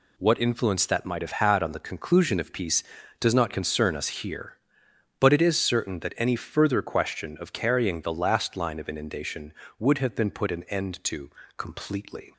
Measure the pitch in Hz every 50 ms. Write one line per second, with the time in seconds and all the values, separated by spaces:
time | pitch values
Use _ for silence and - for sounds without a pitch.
0 | _ _ _ _ 90 104 113 - 117 120 117 - 127 110 98 90 - - 95 87
1 | - 95 87 85 85 80 - - 107 104 104 95 87 78 78 78 - - 95 85
2 | - - 175 185 175 - 101 87 80 - - - 90 82 - - - - - -
3 | - - - _ - 117 113 127 120 110 - 101 92 - - - 113 95 78 73
4 | - - - - - 98 80 - - - - _ _ _ _ _ _ _ _ _
5 | _ _ _ _ 131 131 143 147 165 175 156 - - - 123 117 - 98 95 82
6 | - 90 - - 117 123 123 113 - - - 151 156 147 139 107 - - - 92
7 | 85 - - - - 78 76 78 87 - - - - 113 127 127 120 101 85 82
8 | - 85 82 82 87 95 110 113 - - - 95 87 82 78 78 76 - 80 76
9 | 78 76 76 76 76 - - 82 76 76 - - - - _ _ 107 131 147 -
10 | 135 120 - - 110 101 - - 107 92 90 85 - - 101 98 98 95 87 -
11 | _ - 85 73 69 69 _ - - - _ - - - 82 - - - 95 101
12 | 101 - - - - - _